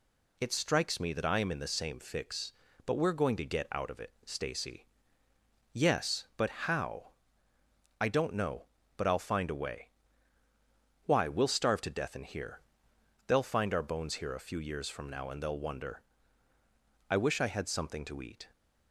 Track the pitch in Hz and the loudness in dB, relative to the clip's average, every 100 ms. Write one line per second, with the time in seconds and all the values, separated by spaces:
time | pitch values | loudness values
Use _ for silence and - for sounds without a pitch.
0 | _ _ _ _ - - - 151 170 - | _ _ _ _ -4 -2 2 2 2 0
1 | 85 78 80 104 98 76 73 - 82 65 | 0 2 2 2 2 -2 -2 -2 -2 -6
2 | - 78 - - - _ _ - - 123 | -6 -6 -6 -8 -8 _ _ -10 -2 2
3 | 175 156 143 101 73 - 71 71 67 62 | 2 4 2 2 0 -2 -2 -4 -4 -6
4 | 55 _ - - 69 60 - - _ _ | -12 _ -10 -4 -4 -4 -8 -10 _ _
5 | _ _ _ _ _ _ _ 113 165 110 | _ _ _ _ _ _ _ 2 2 4
6 | - - - - 107 - - 165 69 55 | 0 -6 -8 0 0 0 -2 0 -2 -6
7 | - _ _ _ _ _ _ _ _ _ | -14 _ _ _ _ _ _ _ _ _
8 | 113 147 165 101 90 65 - _ _ - | 2 4 2 0 0 -2 -10 _ _ 0
9 | 95 90 - 101 87 71 69 57 - _ | 4 4 4 2 2 0 -2 -4 -14 _
10 | _ _ _ _ _ _ _ _ _ _ | _ _ _ _ _ _ _ _ _ _
11 | - 139 78 78 143 - 127 107 - - | 2 4 4 2 2 4 4 2 0 -4
12 | 69 - - 78 60 - _ _ _ _ | -6 -6 -8 -8 -8 -12 _ _ _ _
13 | _ _ - 131 127 117 104 90 76 80 | _ _ 2 2 4 0 2 0 0 -2
14 | 80 - 71 65 - 87 76 73 69 - | -2 -4 -4 -6 -4 -4 -2 -4 -6 -8
15 | 71 69 67 71 76 73 73 67 67 - | -8 -6 -6 -2 -2 -2 -2 -4 -6 -8
16 | _ _ _ _ _ _ _ _ _ _ | _ _ _ _ _ _ _ _ _ _
17 | _ 98 127 - 123 101 92 - 78 78 | _ 4 4 2 0 0 -2 -2 -2 -6
18 | 73 69 62 - - _ _ _ _ | -6 -8 -10 -12 -20 _ _ _ _